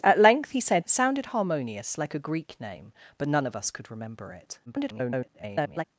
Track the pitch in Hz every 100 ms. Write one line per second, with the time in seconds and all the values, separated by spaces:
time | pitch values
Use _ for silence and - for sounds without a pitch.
0 | - 175 214 262 285 262 - 185 - -
1 | 254 277 - 240 190 156 120 101 - -
2 | 151 151 147 160 156 - 110 90 107 _
3 | - _ 143 147 131 107 - - - 113
4 | 113 113 104 87 _ - 120 269 285 220
5 | 123 131 123 _ 104 - 147 170 160